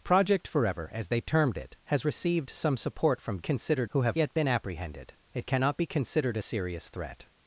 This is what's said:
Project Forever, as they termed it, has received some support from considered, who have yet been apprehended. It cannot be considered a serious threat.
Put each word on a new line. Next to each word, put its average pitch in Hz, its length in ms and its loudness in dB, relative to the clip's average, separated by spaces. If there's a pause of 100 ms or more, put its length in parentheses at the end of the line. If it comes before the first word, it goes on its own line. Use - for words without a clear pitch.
Project 190 440 4
Forever, 95 440 0
as 113 180 -6
they 117 120 0
termed 147 360 2
it, - 180 -10 (100)
has 139 200 0
received 165 440 0
some - 260 0
support - 460 0
from 98 180 -4
considered, 131 520 0
who 139 120 2
have 120 160 2
yet 156 160 0
been 156 140 2
apprehended. 82 680 -4 (200)
It 123 140 -4
cannot 135 300 2
be 175 80 0
considered 131 520 0
a 104 60 -2
serious 90 500 -4
threat. - 360 -8 (200)